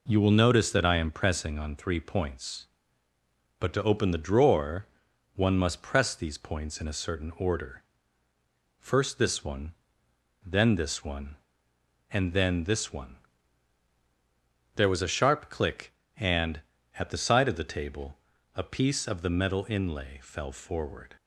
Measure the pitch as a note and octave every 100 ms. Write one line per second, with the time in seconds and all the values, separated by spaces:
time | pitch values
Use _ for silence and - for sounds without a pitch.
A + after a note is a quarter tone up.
0 | - G#2 G#2 G#2+ A#2 A#2 - G2 F2 F2
1 | D#2+ - G2 F2 E2 D2+ D2+ C#2+ - E2+
2 | - G2+ D2 C2+ - - - _ _ _
3 | _ _ _ _ _ _ F2+ G#2 G#2 G#2
4 | G2+ E2+ D#2+ G#2+ C#3+ F2 D2 E2+ - _
5 | _ _ _ - F#2+ F#2+ F2+ - - C3+
6 | B2+ - E2 D2 - D#2 D#2 - D#2 D2
7 | - D#2+ D2+ - F#2 E2 C2+ - _ _
8 | _ _ _ _ _ _ _ _ - C3
9 | C3+ - G#2 - D#2+ C#2 D2+ - _ _
10 | _ _ _ _ F2 F#2+ A#2 F#2+ D2 -
11 | D2 C#2+ C#2+ D2+ _ _ _ _ _ _
12 | _ G#2 F#2 F#2 F#2 F2 E2+ G#2+ - C#2+
13 | C2+ C2 _ _ _ _ _ _ _ _
14 | _ _ _ _ _ _ _ - G2+ F2+
15 | F2+ - C3 D3 - - F2+ - - _
16 | _ - F#2+ E2+ E2 E2 _ _ _ -
17 | F2+ F2+ - A#2+ C3+ E2 D#2 - D2 C#2+
18 | C#2 - _ _ _ - F#2 - C3 C#3
19 | - F#2 F2 F2 F#2+ F#2+ G2 G#2 F#2 D2
20 | C2+ C#2 - - C#2+ C#2 - E2+ D2 -
21 | - -